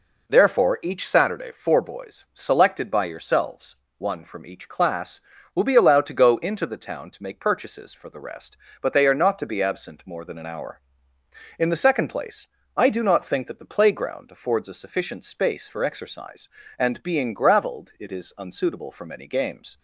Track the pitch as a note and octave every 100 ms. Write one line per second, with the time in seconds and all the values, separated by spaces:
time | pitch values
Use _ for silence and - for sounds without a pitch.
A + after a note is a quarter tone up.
0 | _ _ _ C#3 G3+ - F2+ A2 E3+ F#3
1 | - E3+ B2+ F2 B2+ - - D3 F2+ D2+
2 | - - _ - - C#3 F#3+ - A#2 G#2+
3 | F2+ E2 - D3 - - - - _ _
4 | G2+ F2 E2 F2 E2 F#2 - - E3+ F#2
5 | F2+ - _ - _ - G#3+ B3+ F3+ C#3+
6 | C#3+ B2+ B2 A#2+ F3+ G#3+ C3+ G#2 - D#2
7 | E2 - G2 - G#3+ G3 - - - -
8 | - D2+ C2+ G1+ - _ - - C3+ C#3+
9 | C#3 C3+ F#3 F#3+ B2 G#2 G2 F#2+ - D#2
10 | - E2+ E2+ E2 D#2+ E2 C2 - _ _
11 | _ _ _ - - - E3 E3 C4+ C4+
12 | D#3+ - - - - _ _ - C4 A3
13 | G#3+ E3+ - C3+ B2 A2+ - - G#3+ C#3
14 | D#2 G1+ - - B2+ A2+ G2 F#2 - F#3
15 | F3+ F#2+ - - F#3+ D#2+ - G#2+ C3+ -
16 | - - G1+ - - - - - B2 A#2+
17 | F3+ D#3+ B2 G#2 C#3 G3+ C3 C2+ - _
18 | G#2+ F#2 F2 - F#2 - F#3 F#2+ D2 -
19 | E2 C2 C2+ C3 A#2 B1+ - -